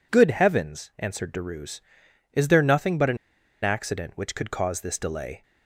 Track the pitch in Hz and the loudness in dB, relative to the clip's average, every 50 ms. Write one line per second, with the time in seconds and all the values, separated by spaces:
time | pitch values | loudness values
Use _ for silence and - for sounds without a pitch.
0 | _ _ - 240 240 160 117 - 175 202 175 107 80 76 76 - - - _ - | _ _ 6 6 6 6 6 4 4 4 4 2 -2 -2 -10 -16 -18 -18 _ -6
1 | 107 101 - - 95 82 - 92 87 90 85 76 73 - - - _ _ _ _ | -6 -6 -4 -6 -8 -6 -6 -8 -8 -6 -8 -10 -10 -12 -14 -16 _ _ _ _
2 | _ _ _ _ _ _ _ 143 143 143 170 160 147 139 139 151 - 190 180 147 | _ _ _ _ _ _ _ -2 2 4 4 4 6 4 2 2 2 -2 0 2
3 | 143 131 123 117 _ _ _ _ _ _ _ _ - 101 104 107 - - 104 92 | 2 0 0 -4 _ _ _ _ _ _ _ _ -2 -2 -2 -2 -4 -6 -6 -6
4 | 87 - - - 98 - - - - - - - 95 90 90 - - 87 - - | -6 -10 -8 -8 -8 -8 -6 -8 -8 -8 -4 -4 -4 -4 -4 -6 -8 -8 -8 -6
5 | - 85 80 78 69 64 67 - _ _ _ _ _ | -6 -6 -6 -6 -8 -10 -12 -14 _ _ _ _ _